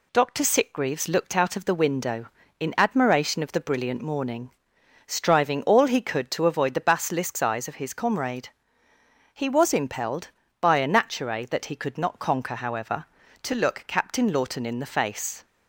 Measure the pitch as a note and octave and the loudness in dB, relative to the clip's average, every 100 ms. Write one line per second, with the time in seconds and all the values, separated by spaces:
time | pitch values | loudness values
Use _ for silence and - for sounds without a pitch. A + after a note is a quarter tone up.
0 | _ A#3+ B3+ - C#4+ - - - C3+ D#3 | _ 0 2 0 0 0 -2 -2 -4 -4
1 | - F3 - F#3 F3+ G3 F#3+ E3+ D3+ C3+ | -2 -2 0 0 0 0 -4 2 2 2
2 | B2+ A2+ A#2 _ _ _ D#3+ - G#3 C4 | -2 -6 -8 _ _ _ -4 0 2 4
3 | B3+ D3+ D3+ - D3+ E3 - C3 B2 B2+ | 4 4 2 -4 -2 -4 -2 -2 -2 -4
4 | D#3 D3 B2+ A#2 B2+ _ _ _ _ _ | -4 -4 -4 -6 -12 _ _ _ _ _
5 | - - - D#3+ C#3+ C#3+ - A3 C#4 B3 | -8 -4 4 4 4 0 4 6 6 2
6 | - C#3+ B2 - E3 E3 C3+ C#3+ - E3 | 0 -4 -2 0 0 2 0 2 2 2
7 | - E3+ F3+ - A#2+ A2+ C#3 - C3+ - | 0 -4 -4 -2 -2 -2 -6 -10 -10 -4
8 | A#3 G3 C3 B2 - _ _ _ _ _ | -2 -2 -4 -6 -14 _ _ _ _ _
9 | _ _ _ - C4+ C#4+ E4+ G#3 C#3 - | _ _ _ -6 0 4 4 2 -2 -4
10 | A2+ D3 - _ _ _ F3 D3+ C3+ A3 | -4 -4 -10 _ _ _ 4 4 4 2
11 | - - B2+ A2 A#2+ - - D3 C#3+ C3 | 0 -6 -4 -4 -4 -6 -6 -8 -8 -4
12 | E3+ - - C3+ - A#2+ A#2+ A#2 A2 A2+ | -6 -4 -2 -2 -2 -6 -4 -6 -4 -6
13 | - _ _ _ - A#3+ D#3 - - F#3 | -6 _ _ _ -6 0 0 -2 -4 -4
14 | - - A#3+ C#3+ C3 C3+ A#2 A#2+ C3+ - | -2 0 2 2 -2 -4 -6 -6 -4 -2
15 | A2 G#2 - - _ _ | -2 -4 -10 -10 _ _